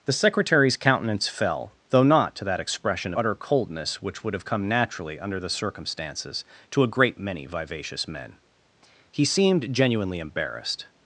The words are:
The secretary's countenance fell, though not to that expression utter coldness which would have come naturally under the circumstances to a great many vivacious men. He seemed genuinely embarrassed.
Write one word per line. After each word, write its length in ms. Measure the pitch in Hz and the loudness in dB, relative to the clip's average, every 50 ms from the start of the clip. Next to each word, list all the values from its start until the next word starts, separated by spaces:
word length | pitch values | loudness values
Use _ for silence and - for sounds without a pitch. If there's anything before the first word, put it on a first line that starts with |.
| _ | _
The 80 | - 131 | 0 0
secretary's 640 | - - 214 - - 127 - 170 147 135 131 - | 4 4 4 4 2 2 4 6 6 6 4 2
countenance 500 | - - 135 131 90 107 113 104 98 - | 4 4 4 4 4 2 -2 -2 -2 -2
fell, 460 | - - - 107 90 80 67 58 - _ _ _ _ | -6 -2 0 0 0 0 -2 -6 -10 _ _ _ _
though 100 | - 127 | 4 6
not 340 | 131 139 156 151 107 78 _ | 8 8 6 6 4 0 _
to 80 | - 104 | -6 -4
that 140 | 101 92 85 | -4 -4 -4
expression 540 | 82 - - - - 107 92 90 - 92 87 | -4 -6 -8 -4 -2 -2 -2 -2 -4 -4 -2
utter 180 | 120 113 113 101 | 0 0 0 -2
coldness 720 | - - - 147 135 104 85 80 80 76 - - - - | -4 -2 0 0 0 0 -2 -6 -8 -6 -6 -8 -6 -8
which 200 | 98 95 - - | -8 -8 -6 -6
would 120 | 110 98 | -6 -6
have 100 | 92 | -6
come 240 | - - 117 104 98 | -4 -4 -4 -2 0
naturally 500 | 98 113 120 117 - - - 87 78 78 | 0 2 2 0 0 -4 -10 -8 -8 -8
under 220 | - 87 101 95 95 | -8 -6 -6 -6 -6
the 100 | 90 87 | -4 -6
circumstances 960 | - - 110 101 - - 92 - - - 80 76 67 - - 71 - - - _ - - - _ | -4 -4 -4 -6 -6 -8 -10 -10 -8 -8 -8 -8 -8 -10 -12 -10 -10 -12 -12 _ -20 -20 -18 _
to 120 | - 139 | 2 2
a 60 | 135 117 | 2 2
great 300 | 104 127 131 117 - - | 4 2 2 2 2 -6
many 280 | 98 101 92 78 69 | -8 -8 -8 -8 -10
vivacious 640 | 65 85 82 80 78 82 78 71 - - - - - | -8 -8 -8 -8 -8 -10 -10 -10 -10 -10 -8 -8 -8
men. 260 | 78 71 64 57 58 _ _ _ _ _ _ _ _ _ _ _ _ _ _ _ | -10 -12 -12 -16 -18 _ _ _ _ _ _ _ _ _ _ _ _ _ _ _
He 120 | - - 147 | -2 0 0
seemed 480 | - - 196 196 190 190 170 123 120 | 2 2 4 4 4 4 2 0 0
genuinely 460 | 127 123 135 123 117 110 101 92 92 85 | 2 2 4 4 4 0 0 -2 -4 -6
embarrassed. 680 | 80 76 - 87 78 65 57 57 58 - - - - - _ _ _ | -6 -6 -4 -4 -4 -4 -6 -8 -8 -8 -10 -10 -12 -20 _ _ _